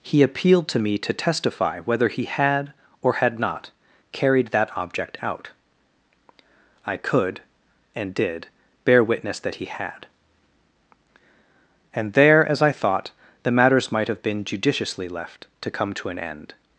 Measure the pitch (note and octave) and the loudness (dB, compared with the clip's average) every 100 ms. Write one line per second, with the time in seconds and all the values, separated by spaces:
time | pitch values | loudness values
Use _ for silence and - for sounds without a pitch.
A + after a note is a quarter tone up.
0 | - D3 C3 - F#3 F3+ E3 B2 G#2+ G#2 | 2 4 4 4 4 4 4 -2 0 -2
1 | - - - D#3 A#2+ - F2 F2 E2+ A#2 | -4 -2 -2 -2 -4 0 -2 -2 -4 0
2 | A#2 - A#2+ - C#3 C#3 C#3+ _ _ _ | 0 0 -6 0 0 0 -4 _ _ _
3 | B2+ - B2 A2+ G#2+ D#2 - _ _ _ | -2 2 0 0 -4 -4 -12 _ _ _
4 | _ - C#3 C3 A#2 G#2+ A2 - F2+ - | _ -2 2 2 2 0 0 -4 -8 -6
5 | F2+ - A2+ F2 - _ _ _ _ _ | -8 -8 -8 -8 -12 _ _ _ _ _
6 | _ _ _ _ _ _ _ _ - F#2+ | _ _ _ _ _ _ _ _ -8 -6
7 | - C#3 F#2+ G#2+ _ _ _ _ _ A#2+ | 0 0 0 -6 _ _ _ _ _ -8
8 | G2 F#2+ G2 E2 - _ _ _ - B2 | -6 -2 -4 -4 -14 _ _ _ 4 4
9 | A2 A2+ G#2+ - G2 - F2+ - F2+ - | 4 -2 -4 -6 -8 -8 -10 -8 -10 -10
10 | - _ _ _ _ _ _ _ _ _ | -20 _ _ _ _ _ _ _ _ _
11 | _ _ _ _ _ _ _ _ _ - | _ _ _ _ _ _ _ _ _ -6
12 | G#2+ C#3 D3 D#3 D3+ D3 D3+ - G#2 F#2+ | 0 6 8 8 4 2 2 2 0 0
13 | - _ - _ B2+ A#2+ B2+ C3 - A2 | -4 _ -20 _ 0 4 6 4 2 -2
14 | G#2+ G#2 A2+ G#2 G2+ G#2 C#3 C#3+ G#2+ - | -2 -2 -4 -4 -6 -2 -2 -2 -6 -6
15 | F2+ F2 - - - _ A2 - G#2 G2 | -8 -8 -10 -16 -20 _ -10 -4 -4 -4
16 | G2 F2 E2 D2+ E2 - _ | -8 -8 -8 -10 -16 -20 _